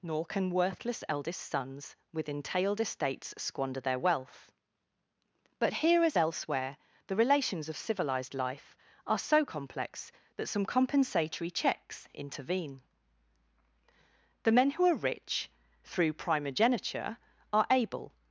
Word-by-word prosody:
Nor 160 -1 -2
can 190 +1 -1
worthless 185 +6 -1
eldest 155 +3 -3
sons 135 +2 -5 0.2
with 160 -1 -4
entailed 180 +8 -1
estates 170 -11 -2
squander 135 -1 -3
their 130 -1 -1
wealth. 140 -5 -1 1.1
But - - +2
here, 335 +2 +5
as 325 -2 +3
elsewhere, 145 -4 0 0.3
the 195 - -2
relations 230 - +3
of 160 - -6
civilised 135 - -2
life 130 +1 -5 0.3
are - - +2
so 305 0 +4
complex 150 - -7 0.2
that - - -4
some 205 -1 0
compensatory 250 - +2
checks - - -1
intervene. 140 0 -5 1.6
The 225 - +6
men 255 +4 +7
who 360 +5 +1
are 350 -2 +6
rich 135 - -2 0.3
through 160 -4 +1
primogeniture 175 - +1 0.3
are 215 0 +5
able 255 -4 +1
170 Hz, 120 wpm, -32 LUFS, 140-225 Hz, 1.6 s, men